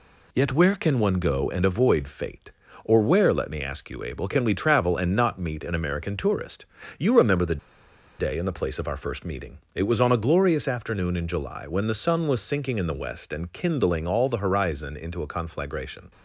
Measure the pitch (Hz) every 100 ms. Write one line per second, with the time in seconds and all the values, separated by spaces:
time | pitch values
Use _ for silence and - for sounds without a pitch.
0 | _ _ _ - 135 131 180 196 165 131
1 | 104 92 85 67 69 87 95 92 127 80
2 | 69 - - - - _ _ - - 113
3 | 107 190 175 78 - 76 67 69 - -
4 | 57 64 95 135 117 95 156 143 87 78
5 | 87 104 120 92 85 78 73 85 78 73
6 | - 101 196 202 - - - - - -
7 | 170 254 123 90 85 76 - _ - -
8 | _ - 82 73 95 85 71 65 71 71
9 | 69 69 87 67 69 - _ - 101 110
10 | 123 120 113 175 190 156 139 123 - 104
11 | 90 87 82 82 67 - 71 90 110 110
12 | - 165 156 127 - 147 135 113 85 69
13 | 65 - - 78 85 - 175 151 95 82
14 | 82 107 131 120 98 98 92 76 71 73
15 | 82 85 76 87 80 - 73 76 65 -
16 | - -